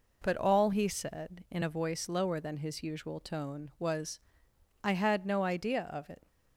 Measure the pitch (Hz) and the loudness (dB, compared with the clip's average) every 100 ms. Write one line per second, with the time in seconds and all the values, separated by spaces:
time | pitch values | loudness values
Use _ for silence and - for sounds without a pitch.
0 | _ _ - 175 196 196 208 202 208 - | _ _ -2 2 6 6 6 4 2 0
1 | - 156 156 175 - 175 170 160 165 160 | -6 -8 -10 -12 -6 -2 0 0 0 -2
2 | - 175 190 160 151 151 156 151 160 156 | -2 0 2 0 -2 -4 -4 -4 -6 -6
3 | 160 156 - 160 139 143 147 - 170 156 | -6 -8 -4 -4 -4 -6 -10 -4 -2 0
4 | 156 - _ _ _ _ _ _ 208 185 | -4 -10 _ _ _ _ _ _ 0 2
5 | 214 208 196 202 185 180 214 254 175 147 | 4 2 2 0 2 0 0 -2 -2 -8
6 | 143 - - _ _ | -10 -16 -18 _ _